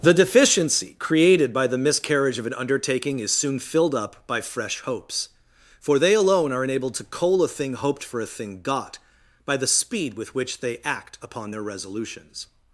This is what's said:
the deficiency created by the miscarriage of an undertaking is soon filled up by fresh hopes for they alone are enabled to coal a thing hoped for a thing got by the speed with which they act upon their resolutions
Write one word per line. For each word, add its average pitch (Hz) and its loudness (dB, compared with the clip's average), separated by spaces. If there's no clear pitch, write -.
the 170 8
deficiency 185 4
created 160 4
by 131 0
the 123 0
miscarriage 139 0
of 113 -6
an 123 -6
undertaking 131 -2
is 104 -4
soon 139 -2
filled 160 0
up 107 -6
by 117 -4
fresh - -6
hopes - -8
for 143 2
they 180 6
alone 190 4
are 127 -2
enabled 131 -4
to - -8
coal 180 2
a 147 4
thing 135 -6
hoped 139 -2
for - -8
a 110 -4
thing 98 -12
got 131 -6
by 139 0
the 131 -2
speed 151 -2
with 107 -10
which 127 -6
they 120 -6
act - -8
upon 107 -12
their 107 -8
resolutions 98 -10